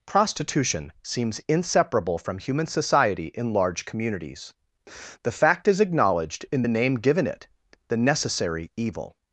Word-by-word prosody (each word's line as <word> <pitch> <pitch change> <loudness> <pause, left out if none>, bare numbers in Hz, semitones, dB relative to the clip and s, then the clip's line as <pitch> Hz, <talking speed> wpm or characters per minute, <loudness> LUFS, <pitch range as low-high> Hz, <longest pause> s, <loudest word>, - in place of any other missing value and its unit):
Prostitution 150 - +1
seems 115 -3 -4
inseparable 155 - +2
from 95 +2 -7
human 135 +10 -2
society 100 - +2
in 120 -1 -4
large 90 -4 0
communities. 100 -11 -7 0.7
The - - -2
fact 155 +6 +3
is 200 -1 +5
acknowledged 95 - +2
in 140 -4 +1
the 120 - 0
name 120 +2 +1
given 140 +5 +3
it, - - -8 0.4
"the 115 - 0
necessary 115 - 0
evil." 115 -1 -6
115 Hz, 135 wpm, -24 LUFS, 90-150 Hz, 0.7 s, is